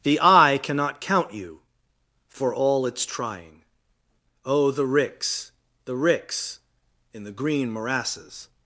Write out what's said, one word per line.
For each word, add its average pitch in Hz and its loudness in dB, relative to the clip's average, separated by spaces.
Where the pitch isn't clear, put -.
The 147 2
eye 156 8
cannot 143 -4
count 180 0
You, 90 -12
for 127 -4
all 135 2
its - -4
trying. 87 -10
Oh, 139 2
the 135 -2
ricks, - -2
the 127 -8
ricks, - -2
In 107 -14
the 104 -12
green 135 -2
morasses. 113 -6